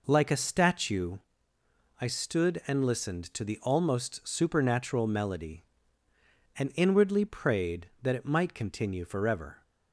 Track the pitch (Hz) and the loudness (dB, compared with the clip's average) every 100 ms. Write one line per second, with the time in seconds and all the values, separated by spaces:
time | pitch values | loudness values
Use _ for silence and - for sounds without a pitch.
0 | - 151 147 147 - - 175 180 - 101 | 4 2 4 0 0 4 4 2 -2 -2
1 | 87 98 _ _ _ _ _ _ _ _ | -2 -6 _ _ _ _ _ _ _ _
2 | 123 - - 165 175 170 - 139 127 117 | -6 -4 -2 2 2 0 -2 2 2 0
3 | - 87 85 - 107 107 127 143 175 123 | -4 -8 -10 -8 -6 -4 2 2 2 0
4 | 123 - - - 165 160 131 120 - 127 | -2 -12 -10 -2 0 2 2 2 0 0
5 | 113 104 104 90 80 82 _ _ _ _ | 0 0 -2 -4 -8 -14 _ _ _ _
6 | _ _ _ _ _ - 135 - 185 196 | _ _ _ _ _ -6 -4 2 4 6
7 | 202 202 208 - - 104 87 85 87 _ | 4 2 -2 -2 0 2 0 -4 -10 _
8 | 127 127 - 156 180 - 101 - 104 92 | -4 -2 0 0 0 -4 -8 -4 -4 -4
9 | 85 98 107 98 73 - _ _ _ | -4 -2 0 0 -6 -16 _ _ _